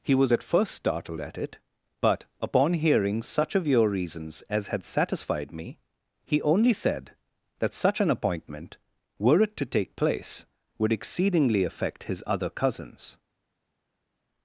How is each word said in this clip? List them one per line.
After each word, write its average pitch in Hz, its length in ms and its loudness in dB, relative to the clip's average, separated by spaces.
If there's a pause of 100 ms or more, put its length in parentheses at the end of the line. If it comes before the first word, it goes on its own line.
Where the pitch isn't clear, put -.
He 135 140 2
was 131 180 4
at 117 120 2
first 202 300 0
startled 82 480 -4
at 76 200 -8
it: - 180 -8 (460)
but, 107 220 2 (140)
upon 139 360 2
hearing 110 480 2
such - 320 -2
of 180 120 0
your 117 220 4
reasons 82 540 -4
as 104 240 -4
had 98 180 -4
satisfied 90 640 -2
me, 85 280 -10 (440)
he 147 200 0
only 208 320 4
said 71 380 -2 (480)
that 110 120 0
such - 260 0
an 190 120 2
appointment, 85 680 -4 (400)
were 135 240 4
it 208 160 0
to 143 80 -2
take - 320 -2
place, - 480 -2 (320)
would 110 160 2
exceedingly 135 720 2
affect - 380 -6
his 90 220 -6
other 92 240 -2
cousins. - 680 -6 (1300)